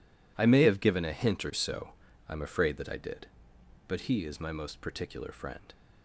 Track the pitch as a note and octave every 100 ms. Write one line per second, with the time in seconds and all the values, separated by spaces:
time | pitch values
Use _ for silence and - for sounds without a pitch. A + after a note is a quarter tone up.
0 | _ _ _ - A2+ C3 B2+ G2 G#2+ F2+
1 | D#2+ - A#2 F#2+ D2+ - - - - -
2 | - - - D#2 C#2+ - D#2+ C#2 C#2 -
3 | - - - - - - - - - F2+
4 | - A2 D#2 C#2+ D#2+ D#2 D2 - E2 -
5 | F2 - - - C#2 - - - - -